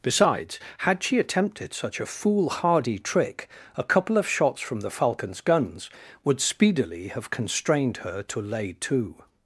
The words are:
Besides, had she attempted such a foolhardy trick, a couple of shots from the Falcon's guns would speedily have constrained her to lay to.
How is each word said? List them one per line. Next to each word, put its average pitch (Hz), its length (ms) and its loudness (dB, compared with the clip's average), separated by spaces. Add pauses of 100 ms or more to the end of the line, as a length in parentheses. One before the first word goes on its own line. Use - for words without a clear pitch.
Besides, - 580 0 (200)
had 185 240 0
she 247 160 2
attempted - 540 -2
such - 260 -6
a 107 60 -4
foolhardy 170 920 2
trick, - 500 0 (280)
a - 80 -4
couple 202 340 2
of 98 100 2
shots - 320 2
from 117 200 -6
the 98 100 -4
Falcon's 113 520 -2
guns - 480 0 (340)
would 139 180 2
speedily 101 680 2
have - 200 -8
constrained 131 680 0
her 95 260 -6
to - 180 -6
lay 104 320 -6
to. 120 420 -2 (300)